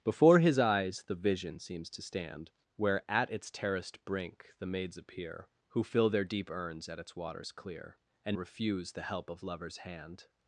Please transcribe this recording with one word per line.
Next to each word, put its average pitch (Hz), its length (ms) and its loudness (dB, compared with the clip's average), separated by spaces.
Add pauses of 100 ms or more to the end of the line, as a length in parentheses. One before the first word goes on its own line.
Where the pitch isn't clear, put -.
Before 160 360 10
his 160 180 6
eyes 101 480 2
the 98 100 -4
vision 90 440 0
seems 85 320 -10
to - 100 -12
stand 82 500 -8 (240)
Where 101 320 2
at 113 220 0
its 107 200 -8
terraced - 560 -6
brink 92 520 -6
the 95 80 -8
maids 92 300 -4
appear 85 520 -12 (200)
Who 117 160 0
fill 113 260 4
their 101 140 2
deep 92 260 -4
urns 82 380 -8
at 82 100 -10
its - 180 -14
waters 82 360 -10
clear - 460 -12 (260)
And 104 140 -2
refuse 92 560 -4
the - 100 -8
help 90 260 -8
of - 140 -10
lover's 85 360 -10
hand. 82 480 -14 (200)